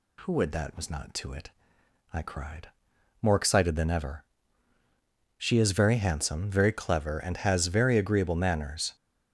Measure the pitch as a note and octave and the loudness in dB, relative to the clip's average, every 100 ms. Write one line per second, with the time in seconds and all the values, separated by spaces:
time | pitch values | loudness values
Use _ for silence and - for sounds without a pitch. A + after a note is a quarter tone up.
0 | _ - - D#3+ E2 D#2+ D2 - - D#2+ | _ -12 -4 0 0 -2 -6 -8 -8 -8
1 | - - - C#2 - _ _ _ _ _ | -8 -10 -10 -12 -14 _ _ _ _ _
2 | _ E2 D#2 - D2 D2+ - _ _ _ | _ -8 -6 -10 -10 -12 -18 _ _ _
3 | _ _ A2+ G2+ - G#2 E2+ D#2 D#2+ E2+ | _ _ 2 4 4 4 4 0 0 -2
4 | C#2+ D2 _ _ _ _ _ _ _ _ | -4 -12 _ _ _ _ _ _ _ _
5 | _ _ _ _ - A#2+ G#2+ F#2 G#2 A#2+ | _ _ _ _ 0 2 4 4 4 4
6 | G2 D2 - D#2 G2+ G2 G2+ - - E2 | 0 0 -2 -4 -2 2 2 2 -2 -2
7 | D2+ D2+ F2+ F2 G#2 F#2 E2+ G2+ B2+ A#2 | 0 -6 -6 -2 0 2 2 2 4 2
8 | G2 G#2 F2 E2+ F#2 D#2+ C#2+ D2+ - - | 2 0 2 0 0 0 -4 -8 -8 -10
9 | _ _ _ | _ _ _